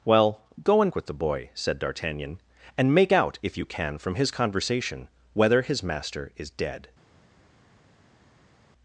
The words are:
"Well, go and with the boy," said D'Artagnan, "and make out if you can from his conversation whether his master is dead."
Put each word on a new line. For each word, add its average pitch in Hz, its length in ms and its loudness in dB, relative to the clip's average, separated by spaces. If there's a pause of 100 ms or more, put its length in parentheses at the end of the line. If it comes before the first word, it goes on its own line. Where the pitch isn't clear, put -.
"Well, 110 380 4 (220)
go 214 180 4
and 196 140 2
with - 120 -6
the 76 140 -10
boy," 71 320 -4
said 71 280 -4
D'Artagnan, 73 580 -6 (400)
"and 131 160 4
make 190 180 6
out 151 300 2
if - 160 -6
you 85 80 -6
can 76 320 -6
from 92 160 -4
his 131 160 -2
conversation 101 800 -4 (260)
whether 110 300 4
his 135 180 -4
master 76 560 -8
is 73 140 -12
dead." 69 380 -8 (2000)